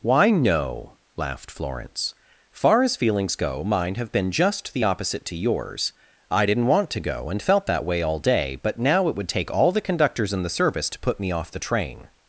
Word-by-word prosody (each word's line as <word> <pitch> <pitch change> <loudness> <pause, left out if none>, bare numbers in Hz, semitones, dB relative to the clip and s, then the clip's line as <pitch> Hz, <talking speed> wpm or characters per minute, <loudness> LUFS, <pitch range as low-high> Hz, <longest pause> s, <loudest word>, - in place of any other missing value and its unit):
"Why, 135 - +6
no!" 80 - 0 0.2
laughed - - -6
Florence. 65 -3 -5 0.4
"Far 235 +4 +5
as 255 -1 +2
feelings 100 -6 +1
go 65 +8 -3
mine 95 -3 0
have 120 -2 -6
been 95 -1 +1
just 195 - +1
the 125 -5 0
opposite 95 -3 -1
to - - -6
yours. - - -2 0.4
I 105 - +3
didn't 120 +4 +2
want 175 +5 +3
to - - -3
go - - -5
and 105 +2 -3
felt 195 - +3
that - - 0
way 85 -1 -1
all 80 -1 -1
day, 65 -2 +1
but 110 - -3
now 155 +10 +3
it 160 - 0
would 100 -3 -6
take 90 - -2
all 175 - +4
the 215 - 0
conductors 150 - +1
in 95 -2 -1
the 85 - -3
service 90 - +1
to - - -9
put - - -2
me 95 -2 -2
off 85 -2 -5
the - - -8
train." - - -3
105 Hz, 215 wpm, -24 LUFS, -, 0.4 s, Why